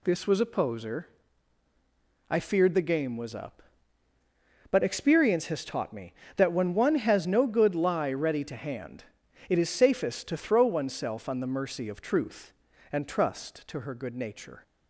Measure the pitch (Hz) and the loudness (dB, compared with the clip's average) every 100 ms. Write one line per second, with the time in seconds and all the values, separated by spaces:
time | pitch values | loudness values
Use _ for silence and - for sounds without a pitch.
0 | - 180 - 196 226 - 139 117 110 127 | 0 0 2 2 2 0 0 -2 -6 -6
1 | - _ _ _ _ _ _ _ _ _ | -8 _ _ _ _ _ _ _ _ _
2 | _ _ _ 165 - 202 185 175 160 165 | _ _ _ -4 0 4 4 4 0 -2
3 | 135 117 117 110 101 _ _ _ _ _ | -2 -6 -8 -8 -10 _ _ _ _ _
4 | _ _ _ _ _ _ - 196 196 - | _ _ _ _ _ _ -2 0 0 0
5 | 277 320 269 170 - 151 - 139 95 107 | 4 6 6 2 -2 -8 -4 -6 -6 -8
6 | 90 _ - - 180 175 180 175 262 311 | -14 _ -10 2 2 4 0 2 2 2
7 | 220 202 170 202 269 220 214 175 175 170 | 2 2 2 2 2 4 2 4 0 0
8 | 143 135 160 151 139 117 147 120 85 - | -2 0 0 0 -4 -8 -8 -8 -10 -16
9 | - _ _ _ - 175 170 - 254 254 | -20 _ _ _ -2 0 0 4 4 4
10 | 131 - - 160 - 220 247 170 135 - | -4 -6 -8 -8 2 4 4 2 -4 -4
11 | 127 110 - 127 127 135 135 - 110 101 | -6 -6 -6 -6 -4 -4 -6 -6 -8 -8
12 | - 185 107 - - _ _ _ - 147 | -2 0 0 -10 -20 _ _ _ -6 -6
13 | 143 - 143 - - - - 147 120 120 | -4 0 0 -2 -16 -18 -12 -10 -10 -8
14 | 127 123 113 - - - _ _ | -8 -6 -8 -8 -18 -20 _ _